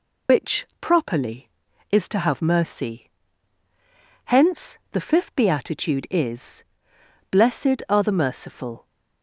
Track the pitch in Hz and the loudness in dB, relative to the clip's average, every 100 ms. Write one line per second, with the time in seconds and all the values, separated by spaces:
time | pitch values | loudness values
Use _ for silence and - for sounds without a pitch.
0 | _ _ - 262 - - - _ - 339 | _ _ 2 2 2 -8 -8 _ 0 0
1 | - 156 117 120 _ _ _ _ _ 208 | 2 -4 -4 -8 _ _ _ _ _ 0
2 | - 196 165 139 165 170 165 - 123 113 | 0 -2 -2 0 2 2 0 -4 -8 -8
3 | _ _ _ _ _ _ _ _ _ _ | _ _ _ _ _ _ _ _ _ _
4 | _ _ - 254 330 - - - _ 185 | _ _ 0 4 4 2 -12 -16 _ -6
5 | - 339 - - 208 147 - 151 - 135 | 0 0 0 0 2 2 -4 -6 -2 -4
6 | - 175 127 120 - - _ _ _ _ | -2 -2 -2 -6 -12 -18 _ _ _ _
7 | _ _ _ 185 240 - 269 262 - 208 | _ _ _ 4 4 2 -2 -2 0 0
8 | 202 190 135 - - - 123 113 _ _ | 2 0 0 -2 -14 -10 -10 -10 _ _
9 | _ _ | _ _